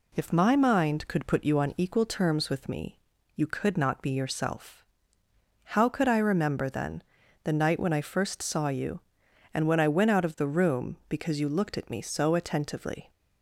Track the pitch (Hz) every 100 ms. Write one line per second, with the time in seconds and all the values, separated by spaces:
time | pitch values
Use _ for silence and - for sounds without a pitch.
0 | _ - - 165 202 285 262 202 156 151
1 | - 160 - 160 143 147 143 - 180 226
2 | 226 - 175 151 - 139 - - - _
3 | _ _ _ - 151 - 208 185 135 -
4 | 135 131 131 - 127 - - - _ _
5 | _ _ _ _ _ _ - 208 240 -
6 | 262 220 214 185 151 139 135 - 143 160
7 | _ _ _ _ - 151 156 170 185 151
8 | - 185 202 - - 165 147 131 131 -
9 | _ _ _ _ _ 156 156 165 151 156
10 | 220 202 170 - 143 156 180 127 - -
11 | _ 156 - 147 147 151 208 - - 101
12 | - - 151 170 - 151 143 - - -
13 | - _ _ _